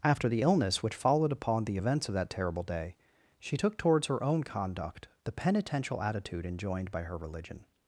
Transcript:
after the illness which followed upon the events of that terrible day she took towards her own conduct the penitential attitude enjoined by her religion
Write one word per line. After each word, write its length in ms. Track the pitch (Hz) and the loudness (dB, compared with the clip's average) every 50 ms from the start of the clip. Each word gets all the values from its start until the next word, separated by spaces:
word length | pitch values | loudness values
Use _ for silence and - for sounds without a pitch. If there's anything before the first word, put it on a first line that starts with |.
| - | 4
after 240 | 147 147 - - | 4 2 4 2
the 160 | 120 117 113 | 2 2 4
illness 400 | 123 165 196 175 110 95 - - | 4 4 6 6 4 2 0 0
which 140 | - 110 - | -2 -4 -4
followed 380 | - - 127 139 156 160 147 | 2 4 4 6 6 4 2
upon 320 | 139 - - 120 113 113 110 | 0 -2 0 0 2 2 0
the 120 | 104 101 | 0 -2
events 320 | 95 92 120 143 - - | 0 2 2 2 2 0
of 60 | - | 0
that 160 | 98 95 90 - | 0 0 -2 -2
terrible 340 | - - 95 87 82 87 | -2 -2 -2 0 0 -2
day 340 | 85 - 87 82 80 87 - _ _ _ _ _ _ _ _ _ | -4 -2 -4 -4 -4 -6 -10 _ _ _ _ _ _ _ _ _
she 180 | - - 147 | -6 -4 -2
took 240 | 143 - 214 214 - | 0 0 0 0 2
towards 300 | - 170 160 156 147 - | 4 4 4 4 4 0
her 140 | 135 120 - | -2 0 0
own 180 | 139 160 165 | 0 0 0
conduct 640 | 147 - - 101 98 95 90 90 78 - - - - _ _ _ | -2 -4 -4 -4 -4 -2 -4 -4 -6 -8 -8 -12 -20 _ _ _
the 100 | _ 117 | _ -8
penitential 720 | - - - 180 202 208 196 - - 139 131 - 131 95 | -8 0 0 2 2 2 0 0 -2 -4 -2 -4 -4 -2
attitude 440 | 101 104 110 101 - - 90 85 85 | -2 -2 -2 -2 -6 -6 -6 -6 -4
enjoined 440 | 90 90 87 98 98 92 92 95 92 | -4 -6 -4 -4 -4 -2 -2 -4 -4
by 120 | 92 85 | -4 -6
her 140 | 85 80 90 | -6 -4 -6
religion 480 | 82 82 80 80 82 82 - 78 78 - _ _ _ _ | -8 -8 -8 -8 -10 -10 -12 -14 -16 -16 _ _ _ _